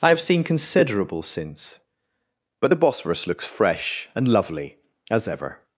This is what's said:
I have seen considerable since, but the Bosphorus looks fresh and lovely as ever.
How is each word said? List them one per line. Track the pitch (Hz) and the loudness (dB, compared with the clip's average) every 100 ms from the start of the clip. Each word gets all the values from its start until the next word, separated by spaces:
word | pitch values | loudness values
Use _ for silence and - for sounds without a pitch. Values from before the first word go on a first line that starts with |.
I | 165 | 4
have | 165 | 4
seen | - 175 | 4 0
considerable | 165 160 - 185 156 101 90 85 | 2 0 2 2 2 0 -4 -6
since, | - - 78 76 - - _ _ _ _ _ _ _ _ | -6 -8 -8 -8 -8 -8 _ _ _ _ _ _ _ _
but | 131 | 2
the | 180 | 4
Bosphorus | 82 - 82 82 - | 2 2 -4 -4 -4
looks | 85 | -6
fresh | - - 98 82 - - - | -6 0 0 2 -4 -8 -8
and | - 127 | -2 2
lovely | 107 87 78 71 _ _ _ - | 2 2 -8 -10 _ _ _ -2
as | 110 98 | 0 0
ever. | 78 69 - _ | -4 -10 -12 _